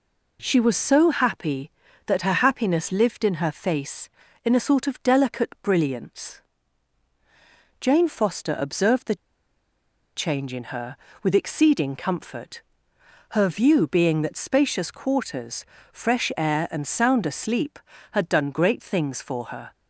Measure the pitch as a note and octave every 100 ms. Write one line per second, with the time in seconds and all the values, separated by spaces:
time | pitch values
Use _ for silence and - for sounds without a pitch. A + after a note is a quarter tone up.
0 | _ _ _ _ - B3+ A#3 - - C#4
1 | E4+ - A#3+ - D#3+ C3+ C#3+ _ _ _
2 | - F3+ F#3+ E3+ C4 - G#3 E3 - F#3
3 | A#3 - G#3 D#3 E3 - F#3+ D3+ C#3 -
4 | - _ _ _ A#3 B3 - C#4 - B3+
5 | - C4 C4+ - A3+ - - F3+ D3 B2
6 | C#3 - - - _ _ _ _ _ _
7 | _ _ _ _ _ _ _ _ B3+ D4+
8 | E4+ - G#3 - - - C#3 - G3 B3
9 | - F3 _ _ _ _ _ _ _ _
10 | _ - E3 C#3 C3+ B2+ A#2 B2+ A#2+ C3+
11 | - - G3 G3 - - D#4 C#4+ C#3 C3+
12 | - C#3 - A#2+ - - _ _ _ _
13 | _ - _ G#3+ F#3+ E3 B3+ D#4 D#3 F3+
14 | E3+ D#3 D3+ - - C4 C#4 - F3+ -
15 | C4+ C4+ - C3 A#2 - - - - -
16 | - B3 - E3 D#3 D3+ E3 D3+ C#3+ -
17 | A#3+ C4 E3 - - A#3 A3+ - _ -
18 | - G#3+ F3 D#3+ C#3+ C#3 F3+ B3 - F#3+
19 | D3 B2+ - B2 A2+ B2 B2 _